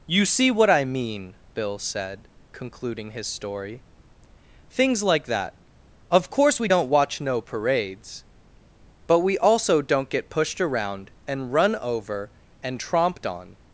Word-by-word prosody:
"You 195 +5 +4
see 260 +6 +5
what 220 -3 +5
I 145 -6 +6
mean," 110 -8 -6 0.2
Bill 100 -2 -5
said, 100 +2 -6 0.2
concluding 115 -3 -10
his 110 -2 -8
story. 100 +3 -8 0.9
"Things 255 -4 +2
like 170 -6 +2
that. - - -4 0.5
Of 180 +1 +4
course 285 -1 +4
we 230 -3 -2
don't 180 -8 +3
watch 145 +1 +2
no 130 -5 -2
parades 105 -4 -4 0.8
but 170 +1 +5
we 190 +2 +1
also 215 -7 +4
don't 135 -1 0
get - - -3
pushed 155 +4 -2
around 105 - -3 0.2
and 135 -2 -6
run 200 +8 +4
over 105 -4 -6 0.3
and 130 -1 -6
tromped 175 +1 0
on." 90 0 -13
135 Hz, 145 wpm, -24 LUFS, -, 0.9 s, I